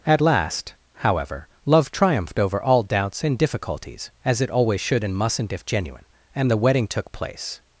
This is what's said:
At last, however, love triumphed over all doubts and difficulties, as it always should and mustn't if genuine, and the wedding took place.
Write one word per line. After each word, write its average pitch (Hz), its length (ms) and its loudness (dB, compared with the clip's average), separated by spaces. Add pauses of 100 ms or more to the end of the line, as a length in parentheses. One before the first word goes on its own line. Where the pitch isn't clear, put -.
At 156 160 4
last, 120 520 0 (220)
however, 76 520 -2 (180)
love 147 260 4
triumphed 139 480 0
over 98 220 0
all 127 220 4
doubts 101 400 -2
and 147 140 0
difficulties, - 760 -4 (140)
as 123 160 2
it 131 80 0
always 113 320 2
should 120 220 0
and 98 120 -2
mustn't 110 380 -2
if 90 120 -10
genuine, 78 400 -4 (300)
and 131 140 0
the 113 80 2
wedding 123 300 2
took - 240 -6
place. - 500 -12 (180)